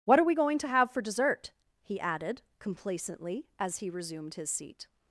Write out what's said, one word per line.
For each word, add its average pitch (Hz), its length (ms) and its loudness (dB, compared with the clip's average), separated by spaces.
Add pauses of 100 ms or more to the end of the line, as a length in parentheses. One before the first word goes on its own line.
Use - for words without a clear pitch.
"What 254 140 10
are 339 40 6
we 330 120 4
going 302 240 2
to 302 80 -4
have 254 240 4
for 254 100 -2
dessert?" 240 500 -2 (300)
he - 180 -6
added, 170 420 -4 (180)
complacently, 185 880 -6 (120)
as 185 180 -4
he 196 120 -6
resumed 165 460 -8
his 156 160 -6
seat. - 360 -8 (220)